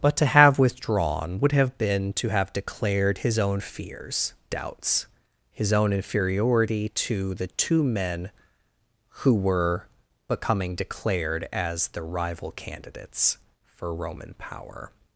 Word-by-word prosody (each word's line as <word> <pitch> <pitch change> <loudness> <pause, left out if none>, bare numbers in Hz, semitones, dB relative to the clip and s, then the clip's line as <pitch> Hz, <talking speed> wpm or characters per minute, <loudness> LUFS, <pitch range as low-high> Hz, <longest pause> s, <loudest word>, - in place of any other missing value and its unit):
But 145 0 +3
to 150 - +5
have 145 0 +9
withdrawn 100 - 0
would 145 - +3
have 135 -2 +2
been 100 -2 -1
to 115 - -1
have 95 -3 0
declared 100 -1 -1
his 115 -2 0
own 100 -2 +1
fears, 100 - -5
doubts, - - -1 0.5
his 105 -1 -2
own 105 -1 +3
inferiority 105 +3 +1
to 95 -3 -2
the 95 0 -5
two 160 - +2
men 95 -6 -3 0.8
who 130 - +2
were 90 -4 0 0.4
becoming 95 -5 -1
declared 90 -3 -3
as 85 +1 -1
the - - -9
rival 85 0 -6
candidates - - -2 0.3
for 85 -1 -8
Roman 80 -1 -9
power. - - -13
100 Hz, 125 wpm, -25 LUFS, 90-115 Hz, 0.8 s, have